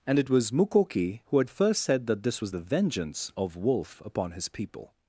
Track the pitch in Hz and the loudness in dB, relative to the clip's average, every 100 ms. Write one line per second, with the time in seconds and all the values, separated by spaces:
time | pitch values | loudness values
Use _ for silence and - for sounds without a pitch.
0 | - 139 131 127 110 131 202 214 196 98 | 2 0 4 2 4 0 4 4 4 0
1 | 87 107 _ 139 127 - 202 214 - 131 | -2 -4 _ 2 2 0 0 2 0 0
2 | 117 104 120 - 104 90 87 156 196 101 | 0 0 0 -2 -6 -6 -4 0 0 -2
3 | 78 - - - 95 85 107 120 78 - | -6 -8 -10 -4 -4 -2 -2 -2 -4 -12
4 | 101 - 90 85 - - 101 - - _ | -6 -4 -4 -6 -10 -8 -10 -10 -18 _